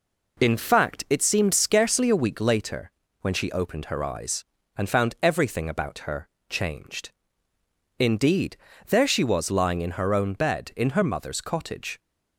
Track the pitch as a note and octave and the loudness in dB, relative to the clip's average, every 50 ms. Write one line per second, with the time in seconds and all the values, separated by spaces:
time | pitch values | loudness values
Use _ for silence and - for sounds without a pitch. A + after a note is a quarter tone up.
0 | _ _ _ _ _ _ _ - B2+ A#2 A2+ - - - A#3 A3 D3 - - - | _ _ _ _ _ _ _ 2 4 4 4 2 2 2 4 4 4 2 -4 -12
1 | - _ C#3+ C#3+ - - - G#3 G#3 G3 - - - - - G#3+ A3+ A3+ - - | -2 _ 0 0 2 2 2 4 4 4 4 2 2 4 4 4 4 2 2 0
2 | B3+ A#3+ A3 F3 B2+ G#2 - - G#2+ A#2 A#2 A2 - - - B1+ - - _ _ | 2 2 2 2 2 0 0 0 2 2 2 2 0 -6 -10 -10 -10 -14 _ _
3 | _ _ _ _ - G2 F#2 - - - - F#2 F2+ - - D#2 C#2+ - D#2+ C#2+ | _ _ _ _ -2 -2 -2 0 -2 -2 -2 -2 -2 -2 -4 -8 -6 -4 -4 -4
4 | D2 C#2 B1+ A1 A#1 - - - - _ _ _ _ _ _ - G2+ - - B2 | -4 -4 -6 -8 -6 -6 -6 -6 -8 _ _ _ _ _ _ -6 -2 2 2 2
5 | A#2+ A#2 - _ - E3+ D#3 F3 D3+ A2+ - F#2 D#2 D#2+ D2+ - D2+ C#2+ - - | 2 2 0 _ 0 2 2 2 -2 0 -2 -4 -6 -4 -4 -4 -6 -6 -8 -10
6 | - - D2 C#2+ C#2+ _ _ _ _ _ - - G2+ E2 D2 - - - - - | -8 -8 -8 -8 -8 _ _ _ _ _ -6 -4 -4 -4 -6 -8 -14 -14 -14 -14
7 | - - _ _ _ _ _ _ _ _ _ _ _ _ _ _ _ _ _ _ | -14 -14 _ _ _ _ _ _ _ _ _ _ _ _ _ _ _ _ _ _
8 | B2+ A#2 A2 G#2+ - C#3+ F#3 F#3+ G#2 - - _ - - - - - - F#3+ A3 | 2 2 2 4 2 2 2 2 -2 -4 -8 _ -20 -20 -20 -20 -4 2 2 2
9 | C#4 - - - E3+ A#2+ G2 E2 D#2+ - G2 F#2+ F2+ F2+ F2 F2 E2+ F2 F2 - | 4 4 2 0 2 2 2 0 0 0 0 2 2 2 0 -2 -4 -4 -4 -2
10 | F#2 G2 G#2 G2+ G2+ G2 F#2+ - D3+ D3 G2+ C#2+ - - - - A#2 C3+ C3 G3+ | -2 0 0 0 0 -2 -2 -2 -2 -2 -2 -4 -8 -12 -4 -2 -2 0 2 0
11 | G3+ C#3+ F2+ D2+ - C2+ - - - - - D#3+ - - - - - - - - | 0 0 -2 -4 -6 -8 -8 -8 -6 -4 -6 -6 -6 -8 -10 -10 -8 -12 -12 -12
12 | _ _ _ _ _ _ _ | _ _ _ _ _ _ _